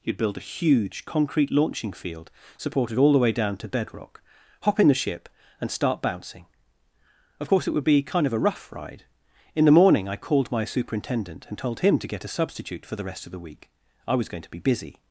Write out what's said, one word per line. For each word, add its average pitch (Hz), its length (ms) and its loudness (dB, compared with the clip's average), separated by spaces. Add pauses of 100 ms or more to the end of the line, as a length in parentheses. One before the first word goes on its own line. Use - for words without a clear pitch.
You'd 104 140 -4
build 107 200 -2
a - 100 -14
huge 127 600 0
concrete 147 460 0
launching 139 420 -2
field, 82 380 -12 (260)
supported 117 400 -2
all 143 140 6
the 143 80 6
way 120 120 4
down 104 260 -2
to 107 100 -12
bedrock, - 540 -8 (400)
hop 208 180 0
in 185 80 6
the 139 60 8
ship - 340 -4 (320)
and 117 100 -6
start - 320 -2
bouncing. 90 440 -6 (920)
Of 147 100 -8
course 185 200 2
it 170 60 -2
would 139 120 -2
be 147 180 4
kind 156 240 0
of 117 60 0
a 113 60 0
rough - 320 -2
ride... - 320 -14 (520)
In 156 100 4
the 151 60 10
morning, 156 360 8
I 101 100 -4
called 139 340 0
my 113 140 -2
superintendent 110 840 -6
and 104 80 -8
told 120 220 -6
him 185 180 4
to - 100 -4
get 98 160 -8
a - 40 -10
substitute - 580 -6
for - 100 -8
the 98 100 -6
rest 92 200 -10
of 87 60 -14
the 92 80 -10
week; 82 320 -16 (360)
I 120 60 -2
was 123 160 -2
going 85 140 -10
to - 80 -18
be 87 80 -10
busy. 110 400 -2 (120)